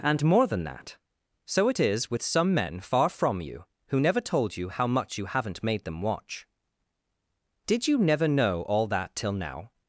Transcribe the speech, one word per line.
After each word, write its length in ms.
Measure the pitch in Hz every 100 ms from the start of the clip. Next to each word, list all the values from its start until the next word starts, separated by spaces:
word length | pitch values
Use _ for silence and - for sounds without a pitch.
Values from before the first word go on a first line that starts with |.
And 220 | 147 147
more 240 | 151 196 254
than 160 | 95
that, 340 | 78 64 - - _ _ _ _
so 240 | - - 220
it 100 | 254
is 300 | 120 107 -
with 140 | 120
some 300 | - 165 180
men 260 | 170 87 90
far 280 | - 127 160
from 320 | - 156 98
you 260 | 76 58 - _ _
who 120 | 135
never 220 | 151 214
told 340 | - 156 110 -
you 140 | 90
how 180 | - 123
much 300 | 127 - -
you 80 | 95
haven't 360 | 131 113 87
made 220 | 110 107
them 160 | - 80
watch. 480 | 104 101 _ - - _ _ _ _ _ _ _ _ _ _ _ -
Did 200 | 233 302
you 120 | 294
never 300 | 175 151 160
know 340 | 143 113 85
all 260 | 85 104 110
that 260 | 98 92
till 200 | - 101
now? 380 | 98 80 67 110 _